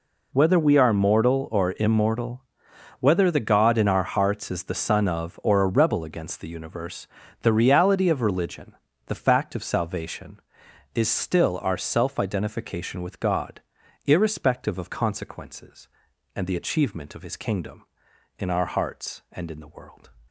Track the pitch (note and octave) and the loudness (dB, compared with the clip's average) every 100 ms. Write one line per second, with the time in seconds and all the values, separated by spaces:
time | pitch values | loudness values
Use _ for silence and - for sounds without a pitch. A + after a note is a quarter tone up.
0 | _ _ _ C3 D#3+ F3+ D3+ C#3+ B2+ G#2 | _ _ _ 2 4 4 6 6 6 4
1 | G2+ G#2+ A#2+ C3+ C#3 G#2+ F2+ - G#2+ A2 | 4 4 4 0 0 0 0 0 0 2
2 | G#2+ A2+ A#2 B2 _ _ _ - - - | 2 -2 -6 -10 _ _ _ -20 -20 0
3 | B2+ E3+ F#3 D3+ A2 G#2 A2+ A2+ G#2 F#2+ | 2 4 2 0 2 4 4 4 2 2
4 | F#2 - G2 G#2 - F#2 - - - G#2+ | 0 0 0 -2 -6 -8 -6 -6 0 2
5 | G2+ E2 E2 - - G2+ G2 G#2+ D#3 F#2 | 2 -2 -6 -4 0 2 2 2 2 0
6 | D#2+ D#2+ D#2+ - E2 E2 D#2+ E2 E2+ - | -4 -8 -10 -10 -10 -10 -10 -10 -10 -12
7 | - - - _ A#2+ A2 A#2+ C#3+ F#3+ G3 | -20 -20 -20 _ 2 4 4 6 4 2
8 | F#3 C#3+ A2+ F#2 E2+ - - _ _ _ | 0 2 0 0 -4 -8 -18 _ _ _
9 | - G#2 - C3 - A2+ - F#2+ E2+ F2+ | -10 -2 2 2 0 -10 -2 -2 -2 -6
10 | E2 - E2+ - _ _ - - _ - | -6 -10 -14 -20 _ _ -20 -20 _ -2
11 | A2+ - - F3+ B2+ F2+ F#2+ F#2 - A#2+ | -2 -2 0 2 2 0 -2 -4 -2 0
12 | C3 - G2 G2+ G#2 - - F2+ - F2+ | 0 -2 -2 -2 -2 -6 -8 -8 -8 -8
13 | F2+ - A2 F#2 - - _ _ _ _ | -10 -4 -2 -2 -4 -14 _ _ _ _
14 | - D#3+ G#3+ - C3+ B2 - F2+ F2 - | 0 2 2 0 -2 0 -4 -6 -8 -2
15 | A2 G2+ - - G#2+ - - - - _ | -2 -2 -10 -12 -14 -16 -20 -20 -20 _
16 | _ _ _ - F2+ F2+ - - C3 - | _ _ _ -6 -4 -4 -2 -2 -2 -4
17 | D2 - F2 - - G2+ D#2 D#2 _ _ | -12 -12 -12 -8 -4 -4 -4 -12 _ _
18 | _ _ _ _ F2+ F2 F2+ G2 D#2 - | _ _ _ _ -2 0 0 -2 -4 -6
19 | - - _ - E2 D2+ C#2+ - - - | -16 -16 _ -10 -8 -10 -14 -18 -20 -20
20 | - _ _ | -20 _ _